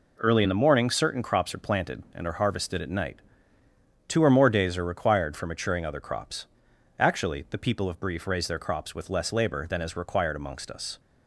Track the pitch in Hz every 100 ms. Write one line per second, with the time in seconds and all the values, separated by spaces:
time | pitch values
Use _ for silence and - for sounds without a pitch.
0 | _ _ 113 113 98 95 147 131 120 -
1 | 156 127 113 95 - 95 - 101 85 58
2 | - 85 85 82 104 92 - 87 71 95
3 | 73 - _ _ _ _ _ _ _ _
4 | - 165 156 131 135 107 92 87 87 87
5 | 117 104 78 73 85 80 - 87 80 73
6 | - 55 - - - _ _ _ _ -
7 | 151 180 92 73 82 - - 113 95 85
8 | 95 85 - 90 85 82 - 78 - -
9 | - 90 - 110 110 71 82 90 82 87
10 | 87 98 82 76 69 65 - - - -
11 | _ _